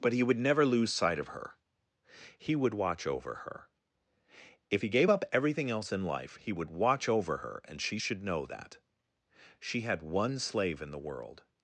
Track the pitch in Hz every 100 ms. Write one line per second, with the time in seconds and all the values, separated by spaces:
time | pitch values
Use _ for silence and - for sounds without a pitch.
0 | 120 120 123 120 131 147 143 120 113 -
1 | 87 80 71 - - - _ _ _ _
2 | _ - - - - 151 127 104 95 85
3 | 76 65 65 - - - - _ _ _
4 | _ _ _ - - - _ 101 107 120
5 | 185 196 - 123 147 151 135 110 104 98
6 | 90 69 65 - - 87 82 82 113 135
7 | - 113 85 71 60 - - 78 - 104
8 | - 95 98 82 65 - - - _ _
9 | _ _ _ _ - _ - 120 113 87
10 | 78 90 117 135 - 110 95 73 73 73
11 | 73 65 58 - _ _